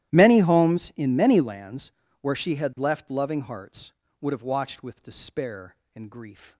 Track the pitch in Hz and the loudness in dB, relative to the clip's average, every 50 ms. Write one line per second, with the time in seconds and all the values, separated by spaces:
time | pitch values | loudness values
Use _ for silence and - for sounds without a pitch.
0 | _ _ - 165 196 226 233 226 185 165 170 170 165 165 170 175 - - _ - | _ _ 6 8 8 8 8 6 6 6 4 4 4 4 2 0 -4 -8 _ -4
1 | 147 131 127 139 196 269 254 180 135 110 101 98 101 95 120 147 - - _ _ | -2 0 2 4 4 4 4 4 2 0 -6 -12 -12 -14 -14 -14 -16 -16 _ _
2 | _ _ _ _ - 139 139 - - 180 156 139 156 135 127 127 135 143 156 - | _ _ _ _ -6 -6 -4 -4 -4 -6 -4 -4 -6 -8 -6 -4 -4 -4 -4 -4
3 | _ _ 135 135 139 139 156 147 123 - 120 98 98 - - - - - _ _ | _ _ -6 -6 -4 -4 -6 -8 -8 -8 -14 -14 -16 -16 -16 -18 -18 -18 _ _
4 | _ _ _ _ - 143 139 110 113 131 131 135 135 - - - - 123 - _ | _ _ _ _ -6 -6 -6 -6 -6 -6 -4 -4 -4 -6 -10 -16 -16 -18 -18 _
5 | _ - - - - - _ 147 135 120 107 95 92 90 _ _ _ _ _ 113 | _ -14 -12 -12 -12 -8 _ -8 -8 -8 -10 -14 -16 -20 _ _ _ _ _ -18
6 | 110 104 117 120 113 104 101 _ - - _ | -18 -16 -16 -18 -18 -18 -20 _ -20 -20 _